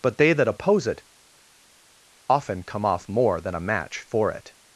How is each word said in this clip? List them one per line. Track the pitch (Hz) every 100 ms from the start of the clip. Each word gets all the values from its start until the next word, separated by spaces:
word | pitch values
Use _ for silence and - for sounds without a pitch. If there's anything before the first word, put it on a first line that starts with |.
But | 127 113
they | 151
that | 156 123
oppose | - 185 208 110
it, | - - _ _ _ _ _ _ _ _ _ _ _ -
often | 139 - 92
come | 90 107
off | 104 90 -
more | 104 120 85
than | 92
a | 87
match | 90 104 73 -
for | - 113 101
it. | - - _ _